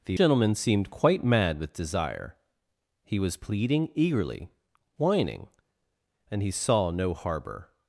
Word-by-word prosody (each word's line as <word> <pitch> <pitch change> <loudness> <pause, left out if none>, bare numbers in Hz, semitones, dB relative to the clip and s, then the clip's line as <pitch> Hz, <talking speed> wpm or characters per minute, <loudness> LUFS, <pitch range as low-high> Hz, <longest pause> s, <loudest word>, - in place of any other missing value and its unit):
The - - -3
gentleman 130 - +5
seemed 105 -2 +1
quite 160 0 +3
mad 105 -11 +3
with 80 -1 -8
desire. 80 -3 -5 0.7
He 105 - -4
was 95 -2 -2
pleading 120 +11 -1
eagerly, 130 - -1 0.5
whining. - - 0 0.8
And 105 -1 -3
he 100 - -2
saw 95 -1 +2
no 90 +1 -2
harbor. - - -8
105 Hz, 130 wpm, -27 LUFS, 90-125 Hz, 0.8 s, gentleman